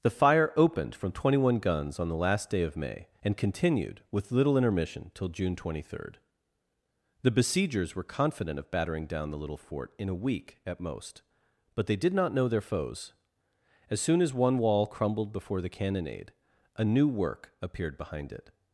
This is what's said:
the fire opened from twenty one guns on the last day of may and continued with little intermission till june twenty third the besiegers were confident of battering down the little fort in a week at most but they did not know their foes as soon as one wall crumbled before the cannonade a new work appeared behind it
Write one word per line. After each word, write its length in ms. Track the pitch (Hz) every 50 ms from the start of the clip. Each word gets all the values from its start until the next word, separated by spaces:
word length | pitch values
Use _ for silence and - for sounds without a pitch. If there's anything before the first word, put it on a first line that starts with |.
| -
the 60 | -
fire 420 | - - 147 139 151 160 156 - -
opened 380 | 143 165 165 - - 76 62 -
from 160 | - - 92
twenty 260 | - - - 139 139
one 220 | 139 131 127 120 113
guns 400 | - 98 82 76 73 71 - -
on 100 | 87 85
the 60 | 82
last 340 | 80 87 92 101 101 - -
day 140 | - 92 85
of 120 | 78 -
may 320 | 80 73 62 50 - - _ _ _
and 160 | - 104 104
continued 640 | - - 101 95 - - 175 156 110 73 - - - _ _
with 220 | - 101 - -
little 260 | 120 127 139 147 139
intermission 540 | 135 127 117 101 87 78 - - - 80 87 _
till 140 | - 98
june 280 | 90 82 - 95 92 90
twenty 320 | 87 - 87 80 76 73
third 300 | - - - - - - - _ _ _ _ _ _ _ _ _ _ _ _ _ _ _ _ _ _ _ _
the 80 | - 127
besiegers 680 | 110 127 120 - - 180 196 170 127 101 87 80 -
were 220 | 120 110 - -
confident 400 | - 143 151 - - 98 78 73
of 140 | 71 71 _
battering 340 | - 87 82 85 80 80 80
down 240 | 80 85 78 76 76
the 80 | 76
little 200 | 73 76 73 76
fort 360 | - - - 78 71 62 - _ -
in 100 | 104 98
a 60 | 92
week 440 | 87 104 135 117 - - - - _ _
at 140 | 92 87 -
most 420 | 87 82 65 52 - - - - _ _ _ _ _ _ _ _ _ _ _
but 100 | - 101
they 120 | - 107
did 180 | 98 - 180 190
not 180 | 196 185 165
know 160 | - 131 127
their 140 | 120 113 104
foes 500 | - - 110 87 73 60 58 - - - _ _ _ _ _ _ _ _ _ _ _ _ _ _ _ _
as 100 | 107 107
soon 220 | - - 165 175
as 100 | 180 151
one 260 | 131 123 123 127 131
wall 280 | 123 113 110 104 101 104
crumbled 480 | - - - 110 104 107 107 107 101 104
before 260 | 98 - - 101 92
the 80 | 87
cannonade 640 | 90 - - 98 98 98 95 82 69 53 50 - - _ _ _ _ _ _ _ _ _
a 60 | - 110
new 220 | 107 110 135 147
work 460 | 151 123 104 92 71 - - - - _ _
appeared 380 | - 90 - - 90 78 69
behind 340 | - 73 - 80 76 73 65
it 200 | - - _ - _ _ _ _